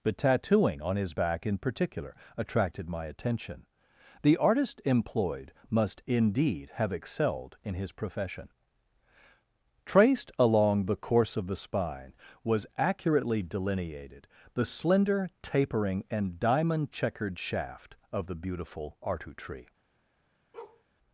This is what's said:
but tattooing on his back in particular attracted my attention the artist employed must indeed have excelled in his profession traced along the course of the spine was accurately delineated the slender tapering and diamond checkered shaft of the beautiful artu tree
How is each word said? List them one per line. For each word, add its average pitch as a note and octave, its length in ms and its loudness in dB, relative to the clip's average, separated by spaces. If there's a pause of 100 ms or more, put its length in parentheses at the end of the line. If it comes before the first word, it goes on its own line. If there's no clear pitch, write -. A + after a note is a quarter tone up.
but G#2+ 140 0
tattooing C3 640 2
on F2 140 0
his G2 180 -2
back E2+ 340 -2
in G2+ 140 0
particular B2+ 560 -4 (220)
attracted G2 520 -2
my E2 180 -6
attention E2+ 580 -6 (580)
the D3+ 140 6
artist A3+ 480 2
employed G2 680 0 (160)
must A2 380 0
indeed A#2 680 0
have G#2 180 -2
excelled E2 720 -4
in G2 120 -4
his F#2+ 180 -4
profession - 560 -8 (1400)
traced A#3 520 6
along G#2+ 480 6
the G2+ 100 0
course A#2 400 2
of G2 120 -2
the F#2+ 100 -4
spine C#2 580 -6 (280)
was A2 240 0 (100)
accurately C#3 640 2
delineated F2 840 -4 (280)
the B2 100 2
slender F#3+ 640 0 (100)
tapering G#2+ 720 0
and F#2+ 280 -2
diamond D3+ 540 0
checkered G#2+ 480 -4
shaft - 560 -6 (160)
of G2 160 -4
the F2+ 100 -6
beautiful E2 680 -8
artu D#2+ 320 -6
tree B1+ 320 -12 (1500)